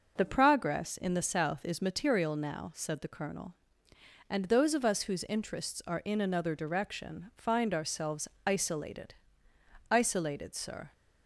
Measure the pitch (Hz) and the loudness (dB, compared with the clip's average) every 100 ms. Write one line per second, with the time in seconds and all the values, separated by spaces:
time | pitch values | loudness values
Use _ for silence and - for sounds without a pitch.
0 | _ - 190 - 277 294 151 147 165 - | _ 0 2 6 6 6 2 -2 -4 -4
1 | 185 180 - 185 151 156 - 170 190 - | 0 0 0 2 2 0 -4 -2 -2 0
2 | 294 220 156 151 147 - 175 - - 180 | 2 4 2 0 -4 -6 -10 -8 -6 -4
3 | - - 151 - 185 - _ _ _ - | -6 -8 -8 -6 -12 -14 _ _ _ -20
4 | - - - 196 180 233 302 302 247 202 | -20 -20 -6 -4 4 6 6 4 2 2
5 | - 180 - 214 - - - - - 170 | -2 -4 -2 -4 -4 -8 -8 -8 -6 -4
6 | - 214 196 180 170 156 151 180 208 - | -2 0 0 0 0 -4 -2 -2 -4 -8
7 | - 160 180 - - 233 226 165 156 - | -10 -12 -14 -6 0 2 2 0 -2 -4
8 | 156 151 - _ - 196 - 156 - - | -4 -4 -6 _ 0 0 0 -2 -6 -12
9 | - - _ _ _ _ _ - - 233 | -14 -18 _ _ _ _ _ -20 2 4
10 | 233 190 156 143 - - - - 143 _ | 4 0 -2 -6 -8 -8 -8 -10 -14 _
11 | _ _ | _ _